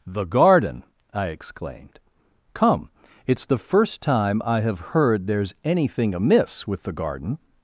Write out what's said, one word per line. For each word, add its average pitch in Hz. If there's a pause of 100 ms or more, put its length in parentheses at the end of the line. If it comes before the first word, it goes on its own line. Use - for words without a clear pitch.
"'The 95
garden!' 120 (280)
I 101
exclaimed, - (540)
'Come, 175 (360)
it's 123
the 127
first -
time 110
I 113
have 104
heard 113
there's 101
anything 135
amiss 135
with 98
the 92
garden. 78 (260)